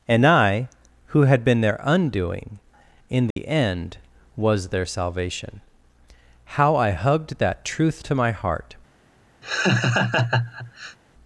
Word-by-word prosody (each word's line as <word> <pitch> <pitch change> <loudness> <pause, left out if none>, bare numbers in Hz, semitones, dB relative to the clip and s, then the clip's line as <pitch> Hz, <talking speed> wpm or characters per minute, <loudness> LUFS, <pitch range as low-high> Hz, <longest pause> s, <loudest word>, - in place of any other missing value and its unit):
And 120 +2 +4
I, 120 -7 +5 0.4
who 150 - +3
had 135 -4 +4
been 120 -3 +4
their 105 -2 0
undoing, 120 - -1 0.5
in 125 -1 +1
the 105 - -8
end 105 - -2 0.4
was 105 -4 0
their 95 -2 -3
salvation. 90 +4 -6 0.8
How 145 - +2
I 105 - +2
hugged 140 - -1
that - - -2
truth 160 0 -2
to 145 - -3
my 120 -3 +1
heart! 95 - -6
115 Hz, 110 wpm, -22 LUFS, 100-145 Hz, 0.8 s, I